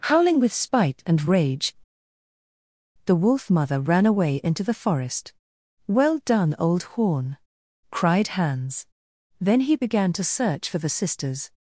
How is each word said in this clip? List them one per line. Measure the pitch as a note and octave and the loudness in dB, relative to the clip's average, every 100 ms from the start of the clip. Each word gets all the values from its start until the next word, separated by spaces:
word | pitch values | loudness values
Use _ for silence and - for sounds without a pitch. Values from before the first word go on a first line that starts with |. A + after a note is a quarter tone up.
Howling | - D#4 F4 D#4 | 2 2 4 2
with | A#3+ | 0
spite | - - C4 D#3 - | -2 -2 0 0 -2
and | - E3 D3+ | 0 0 2
rage, | F#3 C#3+ C3 - - - _ _ _ _ _ _ _ _ _ _ _ | 2 2 -2 -6 -8 -20 _ _ _ _ _ _ _ _ _ _ _
the | - | 0
Wolf | F3 G3+ C4+ - | 2 4 0 2
Mother | E3+ C#3 C#3 | 0 2 -2
ran | C#3+ F3 | 2 2
away | G#3+ G3+ D#3+ C#3 | 4 2 0 0
into | - D#3+ | -2 -2
the | G3+ | -2
forest. | A3+ A3 D3+ B2+ - - _ _ _ _ _ - | -2 -2 -2 -4 -8 -12 _ _ _ _ _ -2
"Well | G#3 D4 D#4+ | 0 2 0
done, | - A3 E3 C#3+ | 0 2 2 0
old | E3+ F3 | 0 0
horn!" | - - G#3+ C#3+ C3 C#3 _ _ _ _ _ | -4 -2 -2 0 -4 -10 _ _ _ _ _
cried | - E3+ F3+ G#3 | -2 2 2 0
Hans. | F#3+ D#3+ C3 C3 - - _ _ _ _ _ | -2 -2 -2 -6 -10 -16 _ _ _ _ _
Then | F#3 A#3+ | 0 2
he | C4+ D#4 | 2 0
began | A#3 A3 F#3+ | 0 0 0
to | E3+ | -2
search | F3+ - A#3+ D3+ - | -6 -2 -2 -2 -6
for | E3+ | -4
the | D#3 | -4
sisters. | - G3 - C#3 C3 - _ _ | -4 -6 -4 -6 -6 -12 _ _